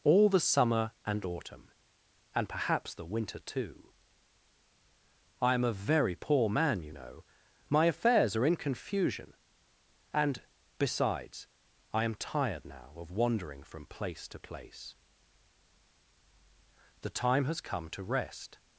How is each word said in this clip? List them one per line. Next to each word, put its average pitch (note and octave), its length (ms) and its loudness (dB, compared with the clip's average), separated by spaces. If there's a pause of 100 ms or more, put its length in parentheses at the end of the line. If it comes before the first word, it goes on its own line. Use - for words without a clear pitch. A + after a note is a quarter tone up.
'All G3 260 8
the F#3 100 6
summer A2+ 540 2 (120)
and G#2 180 0
autumn, F2 460 -8 (640)
and A2+ 160 -2
perhaps - 460 -2
the E2+ 100 -10
winter G#2 320 -4
too. - 560 -8 (1500)
I B2+ 140 2
am B2 100 2
a A#2+ 100 2
very G#2 420 2
poor B2+ 340 2
man, B2 320 0
you D2+ 100 -10
know; C#2 360 -14 (420)
my D#3 180 4
affairs E3+ 520 4
are A#2 80 2
in E3+ 100 4
confusion, - 760 -2 (800)
and, D3 280 0 (360)
besides, G#2 680 -2 (460)
I A2 120 2
am A2 100 0
tired A#2+ 480 -2
now C2+ 320 -16
of E2+ 160 -10
wandering F#2 500 0
from D2+ 260 -14
place - 420 -8
to F#2+ 100 -12
place. - 560 -14 (2000)
The - 80 -4
time B2+ 340 2
has C3 160 -2
come D#2+ 300 -6
to G2+ 140 -10
rest. G#2+ 560 -6 (180)